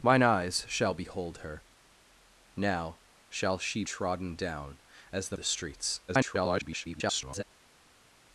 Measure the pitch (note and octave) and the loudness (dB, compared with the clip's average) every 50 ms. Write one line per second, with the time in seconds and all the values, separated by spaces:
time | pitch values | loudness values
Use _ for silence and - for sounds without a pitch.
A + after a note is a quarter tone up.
0 | - A#2+ C3 C3 B2+ A#2+ A2 F#2+ F2 F2+ F2+ - - - - - A#2+ G2 F2 E2 | 8 8 8 10 8 8 8 6 2 0 -2 -4 -4 -2 0 2 2 2 2 -2
1 | F2 - - G2 F2 E2+ E2+ - - D#2+ D2+ D#2+ - - - - - - - - | -6 -6 -6 -6 -6 -6 -8 -10 -10 -10 -10 -12 -14 -20 -20 -20 -20 -20 -20 -20
2 | - - - - - - - - - - - F#2+ G2+ G2+ F#2 E2+ E2 E2 E2 - | -20 -20 -20 -20 -20 -20 -20 -20 -20 -12 -4 0 0 0 0 0 -2 -6 -8 -12
3 | - - - - - - - - - F#2+ F#2+ F#2 - - - A2 G2 - - - | -20 -20 -20 -20 -20 -10 -6 -2 0 0 0 0 -2 -4 -2 -2 -4 -4 -4 -2
4 | G#2 F2+ F#2 F2 F#2 F2+ D#2+ D#2+ G2 F2 D#2+ D2 D2 C#2+ C#2 - - - - - | 0 0 0 -2 -2 -6 -4 -4 -4 -4 -4 -6 -8 -10 -14 -18 -20 -20 -20 -20
5 | - - - G2 F#2+ - G2+ F#2 - - - - F2+ D#2 D2 - - - - - | -16 -6 -6 -6 -4 -4 -8 -4 -2 -4 -2 -2 -4 -8 -8 -6 -4 -4 -4 -4
6 | - - F2+ C3+ B2+ - - G2+ F2+ F2+ F2+ - - - E2 - - E2 E2+ - | -6 0 2 2 2 2 0 0 2 2 0 0 -2 -4 -8 -8 -8 -8 -6 -2
7 | - G2+ - - - C2 C#2 - - - - - - - - - - - - - | 0 0 0 0 -4 -6 -6 -8 -8 -8 -10 -20 -20 -20 -20 -20 -20 -20 -20 -20
8 | - - - - - - | -20 -20 -20 -20 -20 -20